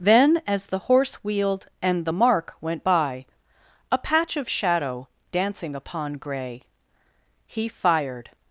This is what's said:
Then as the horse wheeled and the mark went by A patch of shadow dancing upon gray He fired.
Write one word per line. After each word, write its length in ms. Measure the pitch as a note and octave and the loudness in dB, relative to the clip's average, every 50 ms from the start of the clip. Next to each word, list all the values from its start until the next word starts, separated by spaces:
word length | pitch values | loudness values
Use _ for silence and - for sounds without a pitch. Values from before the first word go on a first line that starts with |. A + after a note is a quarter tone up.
| F3 | 4
Then 380 | G3 A3 A#3+ C4+ D4 E4 E4 - | 6 6 6 6 6 4 2 2
as 180 | - G3+ G3 - | -2 -2 -2 -2
the 140 | - - F#3+ - - | -4 -6 -6 2 4
horse 340 | B3+ B3+ C#4 - - - - | 4 4 4 0 -6 -8 -6
wheeled 440 | G#3 G#3 G3+ G3+ G3 G3 F#3+ - - _ _ | -4 -2 0 0 0 -2 -2 -6 -20 _ _
and 260 | - F#3 F3+ F3 E3 | -2 0 0 0 -2
the 60 | E3 | -2
mark 460 | E3 F3+ A3+ B3+ G#3+ E3+ - - - _ | 0 2 4 4 4 2 -2 -6 -18 _
went 240 | - D#3+ E3 D#3 | -6 -6 -6 -2
by 420 | _ F#3 F#3 E3+ D3+ C#3 B2+ B2+ C3+ _ _ _ _ _ _ _ _ _ _ _ _ _ | _ 2 2 2 2 0 -4 -8 -12 _ _ _ _ _ _ _ _ _ _ _ _ _
A 60 | B3+ | -4
patch 400 | C4 - - D4+ D#4+ E4+ - - | -2 0 0 0 0 0 0 -4
of 100 | D#4 B3 | -6 -4
shadow 640 | - - - - F#3 F3 E3+ D3+ C3+ B2+ B2 C3 _ _ _ _ _ | -4 -6 -2 0 0 0 0 -2 -4 -6 -8 -10 _ _ _ _ _
dancing 440 | - F3 F#3+ G3+ G3 - E3+ D3+ C#3 | -2 -2 -2 -2 -4 -6 -8 -8 -8
upon 440 | C#3 _ - - E3 D3+ D3 D3 C#3 | -8 _ -8 -8 -6 -6 -6 -8 -8
gray 420 | - D3 C#3 C3+ C3 B2+ A#2+ B2+ _ _ _ _ _ _ _ _ _ _ _ _ _ _ _ _ _ | -8 -8 -6 -6 -6 -8 -10 -14 _ _ _ _ _ _ _ _ _ _ _ _ _ _ _ _ _
He 200 | _ - A3 A3 | _ -6 -6 -6
fired. 600 | A3+ - - - F#3 E3 D#3+ D3 C3+ B2+ A#2+ A#2 - _ _ _ _ | -6 -6 -2 0 0 2 2 -2 -4 -8 -10 -14 -16 _ _ _ _